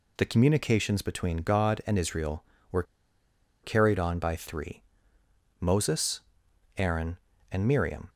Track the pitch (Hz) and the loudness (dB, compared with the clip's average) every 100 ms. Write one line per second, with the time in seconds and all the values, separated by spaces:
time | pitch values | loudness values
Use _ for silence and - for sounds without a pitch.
0 | _ - 98 113 135 151 - 110 - 101 | _ -6 0 4 4 2 2 0 0 -2
1 | - - 90 82 85 104 107 - - 101 | -4 -4 -4 -4 -2 0 0 -2 -2 -2
2 | 82 82 76 76 _ _ _ 92 - _ | -2 -4 -4 -6 _ _ _ -6 -6 _
3 | _ _ _ _ _ _ - 110 107 98 | _ _ _ _ _ _ -2 2 4 4
4 | 85 85 85 82 - 80 - - _ _ | 0 -2 -4 -6 -8 -10 -10 -14 _ _
5 | _ _ _ _ _ _ 87 101 - 160 | _ _ _ _ _ _ 0 0 0 -2
6 | - - _ _ _ _ _ - 92 82 | -4 -8 _ _ _ _ _ 0 2 2
7 | 82 85 _ _ _ 92 107 139 78 76 | -2 -6 _ _ _ 0 4 4 2 -2
8 | - | -12